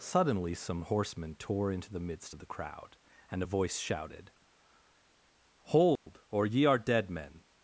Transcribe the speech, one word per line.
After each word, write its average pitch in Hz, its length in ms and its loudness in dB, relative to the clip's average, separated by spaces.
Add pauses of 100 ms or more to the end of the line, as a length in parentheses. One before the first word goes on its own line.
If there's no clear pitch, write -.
Suddenly 101 540 2
some 87 260 -6
horsemen 85 540 -2
tore 101 360 -2
into 92 220 -6
the 92 60 -6
midst 85 340 -8
of 78 80 -16
the - 80 -18
crowd, - 540 -12 (320)
and 92 120 -2
a 92 140 -2
voice 92 240 0
shouted: 80 540 -8 (1400)
"Hold 160 500 4 (100)
or 104 140 2
ye 120 200 2
are 135 140 6
dead 113 300 2
men!" 78 360 -10 (180)